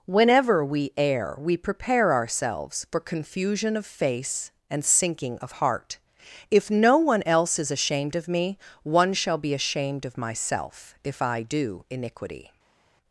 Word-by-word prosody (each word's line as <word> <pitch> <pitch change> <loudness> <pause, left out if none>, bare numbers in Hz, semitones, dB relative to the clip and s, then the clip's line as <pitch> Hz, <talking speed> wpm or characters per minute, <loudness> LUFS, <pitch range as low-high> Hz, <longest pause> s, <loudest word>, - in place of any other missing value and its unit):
Whenever 225 - +5
we 145 -1 -3
err 140 -4 0
we 170 +5 0
prepare 215 +5 +1
ourselves 115 -2 -2
for 165 - -1
confusion 190 +7 -3
of 210 - -7
face 130 -7 -3 0.2
and 145 +1 -5
sinking 155 -9 +3
of - - -13
heart: - - -3 0.5
if 205 0 +4
no 225 +6 +7
one 280 -10 +3
else 165 +1 +3
is 155 - -2
ashamed 145 +2 -1
of 170 0 -5
me 175 +3 -2 0.3
one 175 +5 +4
shall 180 -3 0
be 150 -2 -4
ashamed 140 0 -2
of 130 -2 -11
myself 115 -2 -5
if 140 -1 -8
I 120 -2 -1
do 115 -7 -4
iniquity. 125 -2 -11
160 Hz, 145 wpm, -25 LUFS, 140-195 Hz, 0.5 s, no